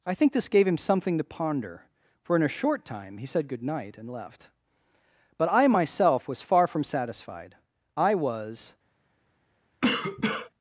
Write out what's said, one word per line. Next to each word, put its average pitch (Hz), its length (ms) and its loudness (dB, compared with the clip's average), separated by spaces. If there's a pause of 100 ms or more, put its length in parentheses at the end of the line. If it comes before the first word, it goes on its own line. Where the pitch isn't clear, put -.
I 185 100 -2
think 302 180 4
this 240 160 0
gave 196 180 6
him 175 120 2
something 190 380 0
to 156 60 -2
ponder, 135 640 -4 (380)
for 170 120 2
in 165 80 4
a 147 60 2
short 277 360 -2
time 101 340 -12
he 123 60 -10
said 147 220 -2
good 120 160 -8
night 127 340 -6
and 113 120 -14
left. 113 400 -14 (880)
But 165 140 2
I 247 160 6
myself 175 600 4
was 131 140 -8
far 180 260 4
from 156 160 -2
satisfied. 110 720 -8 (400)
I 190 200 2
was 117 580 -6 (1900)